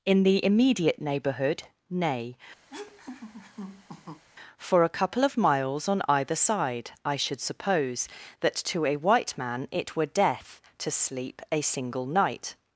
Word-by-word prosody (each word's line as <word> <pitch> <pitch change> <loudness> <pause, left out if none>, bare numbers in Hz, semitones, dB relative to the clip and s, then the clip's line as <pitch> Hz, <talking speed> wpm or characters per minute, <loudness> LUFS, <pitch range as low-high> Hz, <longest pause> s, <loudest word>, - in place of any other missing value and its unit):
In 195 0 +5
the 190 0 +4
immediate 215 -2 +4
neighbourhood 140 0 -2 0.2
nay, 145 -10 -3 2.2
for 180 -3 +4
a 165 - -1
couple 195 +7 0
of 280 0 +2
miles 140 - +2
on 200 -1 +1
either 145 +3 +2
side 135 - +1
I 145 -1 -1
should 135 -1 -2
suppose 145 -11 -1 0.3
that - - +1
to 165 -3 -1
a 145 +2 +1
white 210 +10 +2
man 125 +1 -5
it 175 - -5
were 160 -1 +1
death 195 +7 -1 0.2
to - - -4
sleep 130 -1 -3
a 155 -1 +1
single 130 -2 -2
night. 195 +9 0
155 Hz, 135 wpm, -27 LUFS, 135-195 Hz, 2.2 s, In